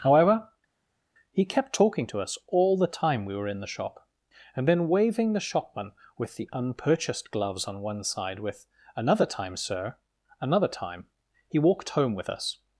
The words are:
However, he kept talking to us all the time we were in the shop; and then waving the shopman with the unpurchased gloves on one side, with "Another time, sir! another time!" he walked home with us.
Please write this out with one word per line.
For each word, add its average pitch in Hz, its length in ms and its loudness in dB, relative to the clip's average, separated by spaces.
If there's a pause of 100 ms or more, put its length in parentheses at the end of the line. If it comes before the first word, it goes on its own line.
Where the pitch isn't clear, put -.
However, 170 480 6 (840)
he 190 140 2
kept - 280 -2
talking 196 340 4
to 101 120 -4
us - 160 -6 (120)
all 185 280 4
the 180 120 2
time 139 360 -2
we 98 120 -4
were 101 100 -2
in 101 140 -4
the 95 100 -10
shop; - 380 -8 (480)
and 131 100 0
then 170 220 2
waving 220 440 2
the 202 140 -2
shopman - 460 -4 (260)
with 117 160 -6
the 113 180 -8
unpurchased 127 800 -2
gloves 98 360 -4
on 98 140 -8
one 104 220 -6
side, 95 380 -6
with 104 260 -8 (300)
"Another 139 300 2
time, 92 300 -8
sir! 98 380 -6 (460)
another 165 260 0
time!" 87 400 -10 (400)
he 151 140 0
walked 165 300 2
home 127 260 0
with 90 120 -6
us. - 300 -8 (220)